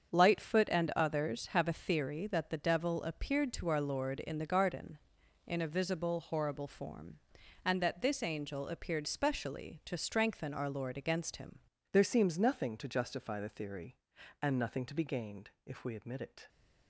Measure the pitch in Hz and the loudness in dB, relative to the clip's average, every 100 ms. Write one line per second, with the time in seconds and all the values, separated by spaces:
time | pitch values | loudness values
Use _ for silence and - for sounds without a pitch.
0 | _ 175 185 202 - 220 214 175 165 - | _ 8 8 6 4 4 4 2 2 2
1 | 156 156 151 233 - 185 160 165 - 160 | 2 2 0 -4 0 2 2 -2 0 0
2 | 135 147 208 165 - 151 165 165 170 170 | 0 -4 -2 -2 -2 -2 2 2 2 -2
3 | 165 - - 285 277 - 175 151 143 135 | -4 -4 0 0 0 -2 0 2 2 0
4 | 131 135 - 156 151 185 190 - - 151 | -2 -4 -4 -4 0 4 2 0 -10 -16
5 | _ _ _ _ - 175 160 170 180 175 | _ _ _ _ -6 -2 0 0 0 -2
6 | 170 170 - 160 147 143 143 - 139 - | 0 -2 -2 -2 0 -2 -8 -8 -10 -10
7 | 80 - _ - - - 185 185 175 180 | -14 -16 _ -20 -20 -4 0 2 0 2
8 | 269 285 185 151 147 139 143 127 - 160 | 0 0 -2 -4 -4 -4 -4 -6 -2 -2
9 | 151 - 294 285 139 143 - 160 - 175 | -2 0 0 0 -6 -8 -10 -14 -8 -6
10 | - 220 220 - 151 147 143 139 131 131 | -2 2 0 0 -6 -4 -4 -2 -4 -4
11 | 160 165 - - - - _ _ _ 196 | 0 0 -2 -10 -14 -16 _ _ _ 6
12 | 202 240 190 160 226 - 127 110 135 131 | 6 6 4 6 2 2 -4 -4 -2 -2
13 | 123 - - 104 104 - 101 98 85 - | -2 -6 -6 -4 -6 -6 -8 -6 -10 -16
14 | _ - - - 147 131 117 135 123 147 | _ -20 -20 -4 0 2 0 -2 -2 -4
15 | 156 131 107 101 - _ - 131 127 110 | -2 -2 -4 -10 -14 _ -14 -8 -6 -6
16 | 117 127 113 - - _ _ _ | -8 -8 -8 -10 -20 _ _ _